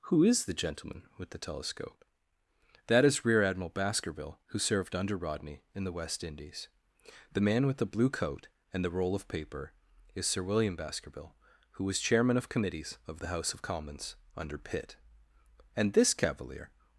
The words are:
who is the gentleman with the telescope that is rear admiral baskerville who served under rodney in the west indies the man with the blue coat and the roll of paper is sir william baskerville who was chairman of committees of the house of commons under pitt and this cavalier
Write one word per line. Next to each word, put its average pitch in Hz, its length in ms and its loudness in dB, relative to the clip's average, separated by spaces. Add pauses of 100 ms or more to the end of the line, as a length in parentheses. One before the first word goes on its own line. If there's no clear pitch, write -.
who 160 180 4
is 233 220 4
the 95 80 -4
gentleman - 540 -6 (100)
with 92 120 -10
the - 80 -14
telescope - 640 -8 (840)
that 123 180 8
is - 180 4
rear 113 200 6
admiral 92 260 0
baskerville 95 760 -4
who - 120 -4
served 98 340 0
under 98 220 -2
rodney 76 460 -6 (120)
in 98 120 -4
the 92 60 -2
west 85 320 -6
indies 76 440 -10 (640)
the 101 100 2
man 107 240 4
with 143 120 2
the 117 80 2
blue 113 240 2
coat - 380 -4 (260)
and 92 100 0
the 90 60 0
roll 90 260 0
of - 140 -6
paper 71 420 -6 (420)
is 95 140 -4
sir - 160 0
william 101 320 0
baskerville 76 600 -10 (380)
who 95 120 -4
was 95 160 0
chairman 123 340 4
of 123 140 0
committees 82 480 -2 (100)
of 80 120 -10
the 82 100 -6
house 85 240 -2
of - 80 -12
commons 76 540 -8 (200)
under 76 220 -6
pitt - 400 -8 (800)
and 104 180 2
this 240 220 6
cavalier 69 560 -4 (260)